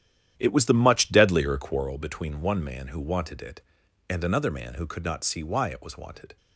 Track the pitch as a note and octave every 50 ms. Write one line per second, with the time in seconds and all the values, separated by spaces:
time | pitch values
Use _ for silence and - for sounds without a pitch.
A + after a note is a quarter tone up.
0 | _ _ _ _ _ _ _ _ - B2 - D3+ B2+ - B2 A#2 A#2+ B2+ A#2+ -
1 | - - F2 G#2 G#2+ G2+ F2 E2 C#2 C#2 C#2 C#2 - - - C#2 C2+ C2+ C#2 C#2+
2 | - C#2+ - - F2 D2+ D2 C#2+ D#2+ G2 G#2 F#2+ D2+ C#2+ B1+ C2 C2+ C2+ C#2 D#2
3 | C#2+ D2+ F2+ F2+ E2+ - C#2+ B1 - - - - _ _ _ _ _ _ _ _
4 | _ - F2+ E2+ E2+ F2 G2 C#3+ D3 A#2 D2+ B1+ A#1 A#1+ B1 F2 E2+ D2+ - -
5 | E2 E2+ D#2 - - - - E2+ D#2 D#2+ G2 C3 C3 E2 B1+ - - E2 - -
6 | - - - - - - - _ _ _ _